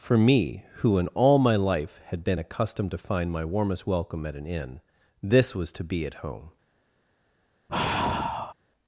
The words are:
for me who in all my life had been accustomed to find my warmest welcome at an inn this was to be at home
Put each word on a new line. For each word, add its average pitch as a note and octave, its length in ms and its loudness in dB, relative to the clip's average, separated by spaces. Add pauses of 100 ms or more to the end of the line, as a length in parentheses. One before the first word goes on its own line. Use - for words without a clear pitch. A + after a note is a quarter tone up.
for A#2+ 160 2
me G#2+ 480 4 (120)
who G#2 200 4
in F2 120 0
all C3+ 280 4
my B2+ 180 4
life F#2+ 500 0
had E2+ 180 -6
been F#2 160 0
accustomed G2+ 540 -4
to F2 60 -6
find F2 360 -2
my D#2+ 100 -4
warmest F#2+ 420 -2
welcome E2+ 400 -4
at D2 120 -8
an D2 100 -10
inn D2 320 -8 (420)
this A#2+ 320 4
was F2 200 -6
to - 100 -10
be E2 220 -4
at - 180 -10
home C#2+ 280 -12 (2250)